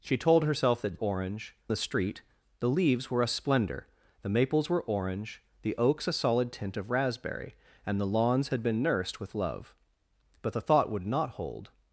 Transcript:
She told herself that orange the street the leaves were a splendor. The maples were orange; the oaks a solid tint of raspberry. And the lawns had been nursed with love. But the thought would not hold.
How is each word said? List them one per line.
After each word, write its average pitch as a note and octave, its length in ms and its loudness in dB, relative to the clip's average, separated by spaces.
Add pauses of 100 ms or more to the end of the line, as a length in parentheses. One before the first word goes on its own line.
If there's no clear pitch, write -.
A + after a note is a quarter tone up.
She - 160 0
told E3 260 6
herself C#3 380 2
that F#2+ 160 -4
orange G2 600 -4 (120)
the A2 80 0
street - 460 -2 (380)
the A#2+ 100 2
leaves C3+ 400 2
were A#2+ 120 2
a A#2 60 0
splendor. A#2+ 600 0 (340)
The G2+ 60 -6
maples C3+ 420 2
were F3 120 0
orange; G2 600 -4 (200)
the - 140 0
oaks C3 300 2
a F3 60 -2
solid B2 400 0
tint G2+ 240 -6
of G#2 140 -6
raspberry. - 680 -2 (280)
And G2+ 160 0
the G2+ 60 0
lawns A#2 420 2
had A#2+ 140 -2
been A2+ 200 0
nursed B2 380 -2
with G2 140 -10
love. E2 400 -4 (680)
But A2 100 -2
the A2+ 80 -2
thought D3 300 4
would G2 160 -4
not C#3 240 -2
hold. B1+ 400 -8 (240)